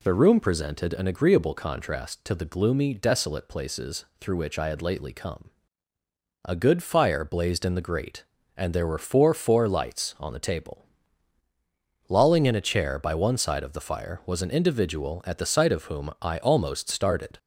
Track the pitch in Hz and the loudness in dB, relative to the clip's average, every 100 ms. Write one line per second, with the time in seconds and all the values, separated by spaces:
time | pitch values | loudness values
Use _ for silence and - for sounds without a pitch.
0 | 98 90 170 226 104 80 73 78 85 - | 2 6 6 6 2 0 -4 -4 -4 -2
1 | 92 87 160 196 80 76 82 67 - 69 | -4 2 4 4 2 -4 -6 -6 -6 -8
2 | 60 - - 90 82 90 107 135 143 107 | -8 -14 -6 -6 -4 0 2 2 0 0
3 | 120 127 - 76 - - 67 - 60 76 | 0 0 -2 -6 -8 -8 -8 -8 -8 -10
4 | - _ - 90 76 - 78 76 85 90 | -14 _ -4 -2 -2 -2 -4 -2 -4 -4
5 | 67 - 87 - - _ _ _ _ _ | -8 -10 -12 -12 -18 _ _ _ _ _
6 | _ _ _ _ - 87 120 175 - 165 | _ _ _ _ -6 2 4 2 2 2
7 | 120 73 80 87 87 87 92 90 87 85 | 4 0 -2 -2 0 0 -2 -2 -2 -6
8 | - - _ _ _ - 90 85 82 78 | -6 -16 _ _ _ -6 -2 0 0 -4
9 | - 131 151 151 - 117 113 90 60 - | 2 4 6 4 4 4 4 0 -2 -6
10 | - - 78 58 - 82 - - _ _ | -8 -8 -10 -6 -4 -4 -6 -18 _ _
11 | _ _ _ _ _ _ _ _ _ _ | _ _ _ _ _ _ _ _ _ _
12 | _ 98 143 170 135 101 - 107 71 71 | _ 6 6 6 4 2 0 0 0 -2
13 | 73 80 104 127 - 71 71 78 - - | -2 0 0 0 -2 -2 -4 -10 -8 -8
14 | - 90 - 87 90 156 175 123 87 80 | -6 -10 -6 -4 -2 0 0 2 -2 -2
15 | 71 85 - 85 85 - 160 80 - 76 | -6 -6 -8 -6 0 2 2 0 -4 -8
16 | 73 - 85 82 120 147 76 65 - - | -8 -6 -6 -2 2 2 2 -4 -6 -2
17 | 98 87 - - | 0 0 -4 -16